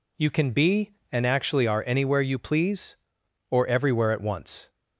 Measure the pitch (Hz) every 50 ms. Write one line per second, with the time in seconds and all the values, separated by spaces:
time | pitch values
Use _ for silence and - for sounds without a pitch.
0 | _ _ _ _ 151 151 - - 147 131 107 147 151 175 202 208 208 - _ _
1 | _ _ - 120 120 123 131 139 - - - 139 123 110 107 107 - 123 123 135
2 | 139 135 143 139 139 131 135 120 - - 151 156 170 196 208 - - - - _
3 | _ _ _ _ _ _ _ _ _ _ 131 123 123 123 120 127 139 143 123 113
4 | 113 110 110 - 101 107 98 82 - - - - - _ _ _ _ _ _